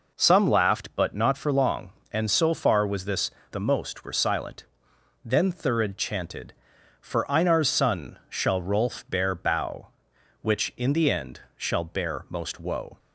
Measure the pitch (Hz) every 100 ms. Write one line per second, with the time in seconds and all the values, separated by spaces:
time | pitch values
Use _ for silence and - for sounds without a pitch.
0 | _ - - 190 190 101 90 107 - -
1 | 95 101 113 135 151 135 127 64 52 _
2 | _ 110 110 - 160 156 135 107 104 98
3 | 95 92 - - _ 101 107 131 71 -
4 | - - 110 98 53 - - _ _ _
5 | _ _ 117 131 190 175 131 117 107 98
6 | - 101 85 71 - - _ _ _ _
7 | - 120 - 147 180 165 147 - 131 92
8 | 69 - _ - - 95 87 101 120 -
9 | - 92 95 90 87 82 58 50 - _
10 | _ _ _ _ 110 104 - - 123 151
11 | 151 87 65 64 - _ - 98 82 95
12 | 85 71 - 87 82 - 85 73 50 -
13 | _